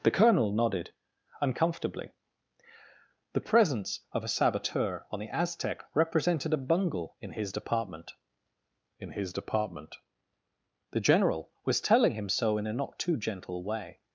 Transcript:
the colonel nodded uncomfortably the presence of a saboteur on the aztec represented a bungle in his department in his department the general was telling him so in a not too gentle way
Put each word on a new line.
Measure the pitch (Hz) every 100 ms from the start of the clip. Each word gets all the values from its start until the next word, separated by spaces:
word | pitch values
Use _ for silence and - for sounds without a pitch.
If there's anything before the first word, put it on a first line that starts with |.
the | 120
colonel | - 233 185 107
nodded | 104 117 95 85 _ _ _ _ -
uncomfortably | 135 123 175 165 - 95 - _ _ _ _ _ - - - - _ _ _
the | 135
presence | - 233 180 120 95 - _
of | -
a | 110
saboteur | - 131 104 - 139 107 87 -
on | 101
the | 107
aztec | 143 175 - 110 90 -
represented | 156 165 160 156 160 156
a | 147
bungle | 131 175 185 92 82 _
in | 98
his | 110 101
department | 101 - 117 98 82 - - _ _ _ _ _ _ _ _
in | 95
his | - 95
department | - - 110 107 85 78 - _ _ _ _ _ _ _ _ _
the | 113
general | 104 175 185 82 - _
was | - -
telling | - 240 214
him | 110 101
so | - 113 107
in | 107
a |
not | 117 139 -
too | - 147
gentle | 113 95 - 90
way | 92 110 87 80 _